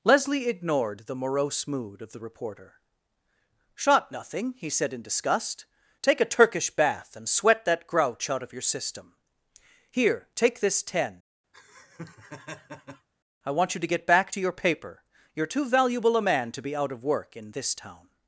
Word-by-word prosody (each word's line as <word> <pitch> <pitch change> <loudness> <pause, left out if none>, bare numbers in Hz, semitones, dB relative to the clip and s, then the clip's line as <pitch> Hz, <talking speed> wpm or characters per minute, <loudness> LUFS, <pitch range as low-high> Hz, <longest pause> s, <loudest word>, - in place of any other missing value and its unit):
Leslie 275 0 +4
ignored 155 - -2
the 135 - -8
morose 140 +3 -2
mood 120 -8 -7
of 110 - -14
the 120 - -14
reporter. 115 0 -12 1.0
"Shot - - +4
nothing," 250 +5 -7
he 160 -10 -8
said 140 -2 0
in 120 -3 -10
disgust. 105 -2 -2 0.3
"Take - - +3
a - - +2
Turkish - - +5
bath - - 0
and 110 0 -7
sweat 225 - +5
that 170 -1 +1
grouch 160 -7 0
out 130 -2 -2
of 125 - -13
your 125 - -11
system. - - -3 0.7
Here, 420 - +1
take 240 +1 +2
this 200 0 +2
ten. 105 - -3 2.2
I 140 - -5
want 175 +6 +1
you 190 - -7
to 170 0 -3
get 170 0 -1
back 185 +2 +5
to 200 - -5
your 185 -1 -1
paper. 170 -3 -2 0.3
You're 155 0 -3
too 280 - -2
valuable 245 -2 +3
a 225 - +3
man 125 - +1
to - - -9
be 140 +1 -6
out 140 -1 -2
of 120 -3 -11
work 150 +3 -3
in 105 -2 -15
this - - -2
town." - - -17
165 Hz, 170 wpm, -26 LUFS, -, 2.2 s, Turkish